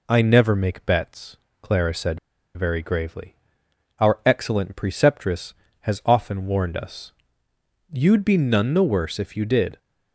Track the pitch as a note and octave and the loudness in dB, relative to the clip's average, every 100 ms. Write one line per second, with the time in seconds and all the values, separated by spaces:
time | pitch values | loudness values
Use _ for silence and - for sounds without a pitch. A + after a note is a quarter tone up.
0 | - A#2 A2+ A#2+ A2 G2+ F#2+ - - F2 | 2 2 6 6 6 0 -2 -4 -2 -2
1 | F#2 - - - _ _ - F#2+ E2+ E2 | -2 -16 -20 -20 _ _ -4 -2 0 -2
2 | F2 D#2 _ _ _ F2 F2+ E2 E2 E2+ | -6 -6 _ _ _ -6 -4 -4 -4 -6
3 | D#2+ - - _ _ _ _ _ _ _ | -6 -12 -18 _ _ _ _ _ _ _
4 | G#2+ G#2 - - - G#2+ F#2+ - G2 - | 0 2 0 0 -2 -4 -4 -6 -8 2
5 | D3 - G2 F2 - _ _ _ - G2+ | 2 2 -6 -6 -8 _ _ _ -6 -4
6 | - A#2+ - G2 F#2+ G2 F2+ E2 - - | 2 2 0 -8 -2 -2 -2 -6 -10 -16
7 | - _ _ _ _ _ _ _ _ C#3 | -20 _ _ _ _ _ _ _ _ 0
8 | D#3+ A3 G3 F#3+ C3 G#2+ A2+ E3+ F3+ G2 | 2 2 2 0 2 0 2 0 0 0
9 | D#2+ - G2 G#2+ G#2+ B2+ F2 - _ _ | -2 -6 -8 -6 -2 0 -2 -6 _ _
10 | _ | _